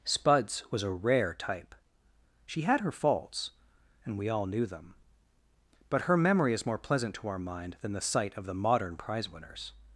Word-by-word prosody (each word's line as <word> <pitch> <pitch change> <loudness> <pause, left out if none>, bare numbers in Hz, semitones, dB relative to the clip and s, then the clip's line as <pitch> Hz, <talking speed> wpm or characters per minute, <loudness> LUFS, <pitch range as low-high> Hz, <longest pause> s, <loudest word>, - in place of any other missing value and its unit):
Spuds 145 -8 +4
was 120 - 0
a 100 -1 -2
rare 120 +7 +2
type; - - -7 0.7
she - - -4
had - - +5
her - - -2
faults, - - 0 0.5
and 110 - -5
we 100 +2 -3
all 110 -2 0
knew 110 +5 -1
them, 85 0 -14 1.0
but - - +1
her 180 - +5
memory 175 -7 +5
is 110 - -3
more 110 -2 0
pleasant 120 -8 -1
to 110 - -9
our 95 -2 -4
mind 90 0 -8
than 105 -3 -5
the 100 - -2
sight 100 -1 0
of 105 - -9
the 95 - -6
modern 95 -2 +2
prize 105 +4 -4
winners. 80 -7 -12
105 Hz, 185 wpm, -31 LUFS, 95-120 Hz, 1.0 s, had